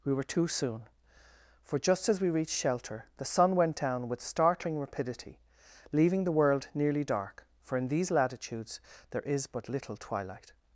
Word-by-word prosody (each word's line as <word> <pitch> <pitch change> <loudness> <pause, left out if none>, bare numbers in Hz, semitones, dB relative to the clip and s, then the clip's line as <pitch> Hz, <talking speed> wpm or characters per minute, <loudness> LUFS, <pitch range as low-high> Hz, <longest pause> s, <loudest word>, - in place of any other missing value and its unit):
We 140 - +1
were 135 0 -1
too 170 +5 +1
soon, 120 -8 -2 0.8
for 105 - -2
just 185 - +2
as 210 -4 +4
we 190 -2 +2
reached 160 -1 0
shelter 115 -3 -2
the 135 - -8
sun 180 +6 +5
went 165 -3 +4
down 125 -4 -2
with 125 0 -4
startling 165 +1 +2
rapidity, 135 -3 -7 0.5
leaving 175 +6 +4
the 180 - +1
world 140 -3 +4
nearly 145 0 +1
dark, 100 -7 -4 0.2
for 130 - -3
in 130 0 -2
these 160 +7 0
latitudes 120 -3 -1 0.3
there - - -3
is 140 0 -2
but 120 -2 -9
little 130 -4 -5
twilight. 95 -2 -8
140 Hz, 175 wpm, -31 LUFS, 125-165 Hz, 0.8 s, sun